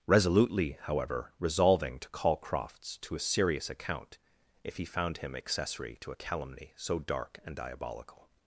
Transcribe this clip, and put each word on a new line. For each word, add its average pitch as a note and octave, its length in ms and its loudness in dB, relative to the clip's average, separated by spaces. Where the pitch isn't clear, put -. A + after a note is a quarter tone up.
Resolutely F#2 720 6
however C2+ 580 -2
resolving E2 600 4
to - 100 -14
call - 280 2
Crofts - 640 -6
to - 140 -6
a D#2+ 40 -6
serious F2 500 0
account, - 480 -8
if - 140 -8
he E2+ 80 -4
found E2+ 340 -4
him C2+ 160 -6
accessory A#1+ 640 -6
to - 120 -10
a C2 40 -8
calumny C#2+ 640 -8
so E2+ 240 -2
dark - 440 -6
and D#2+ 120 -10
diabolical. B1 720 -10